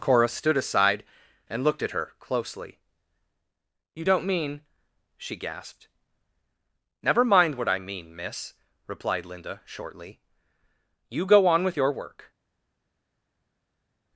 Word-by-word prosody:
Cora 120 -3 +5
stood 155 +5 0
aside 100 -6 +3 0.4
and 120 +3 -4
looked 150 0 +1
at - - -2
her - - -4
closely. - - -6 1.2
"You 165 - -8
don't 190 +2 +2
mean?" 145 -4 -3 0.6
she - - -9
gasped. - - -10 1.1
"Never 245 - +4
mind 180 - +5
what 120 -3 -2
I 95 0 +2
mean, 90 -4 -10
Miss," 85 - -8 0.3
replied 90 -1 -4
Linda, 90 -1 -11
shortly. - - -13 0.9
"You 180 - -3
go 205 -1 +8
on 170 +1 +4
with 180 -4 -1
your 140 -1 +2
work." - - -11
145 Hz, 120 wpm, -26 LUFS, -, 1.2 s, go